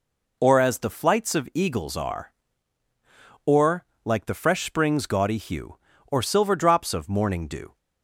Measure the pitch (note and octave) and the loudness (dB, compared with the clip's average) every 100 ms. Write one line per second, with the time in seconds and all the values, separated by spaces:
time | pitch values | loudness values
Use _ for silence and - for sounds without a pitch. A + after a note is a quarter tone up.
0 | _ _ _ _ B2+ C3 B2+ A2+ A2+ - | _ _ _ _ 4 6 4 0 -8 -2
1 | D3+ A3 - E3 B2 D#3 F#3+ A#2 D2 D#2 | 0 0 0 -4 -4 -4 -2 -2 -6 -6
2 | C2+ G1+ - _ _ _ _ _ _ _ | -6 -8 -12 _ _ _ _ _ _ _
3 | _ _ - _ - D3 D3+ F3 _ _ | _ _ -20 _ 2 4 4 0 _ _
4 | A2 A2 - - D#3+ F3+ - D#3+ D#3 D3+ | -2 -2 -2 -2 0 0 -4 -2 0 0
5 | - G2+ G2+ A2 - D2+ A1+ - _ _ | 0 0 0 -2 -6 -10 -10 -20 _ _
6 | _ C3+ - G3+ G3+ F3+ E3+ E3+ - F2+ | _ -4 0 0 2 2 2 2 0 -8
7 | D#2 G2 G#2 F2 D#2+ D2+ - _ _ _ | -4 -2 0 -2 -6 -10 -14 _ _ _